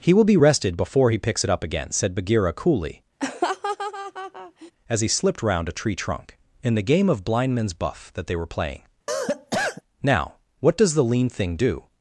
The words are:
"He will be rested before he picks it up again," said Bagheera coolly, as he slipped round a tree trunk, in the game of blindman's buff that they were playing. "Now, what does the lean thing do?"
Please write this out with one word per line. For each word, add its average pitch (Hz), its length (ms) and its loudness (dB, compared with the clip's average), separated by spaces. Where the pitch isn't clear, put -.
"He 175 140 6
will 220 80 8
be 208 140 6
rested 135 420 4
before 120 340 2
he 110 60 2
picks - 260 -2
it 98 60 -2
up 90 120 0
again," 78 300 -6
said 92 240 -2
Bagheera 98 380 0
coolly, 101 480 -2
as 110 140 -2
he 110 80 -2
slipped - 340 -2
round 87 240 0
a 82 60 -8
tree 104 220 -4
trunk, - 440 -8
in 117 120 2
the 104 140 -2
game 190 200 4
of 107 160 0
blindman's 117 480 0
buff - 400 -8
that 90 140 -8
they 90 80 -2
were 85 100 -4
playing. 80 380 -6
"Now, 107 360 0
what 131 180 2
does 180 200 4
the 151 80 4
lean 123 260 2
thing 87 260 -4
do?" 90 280 0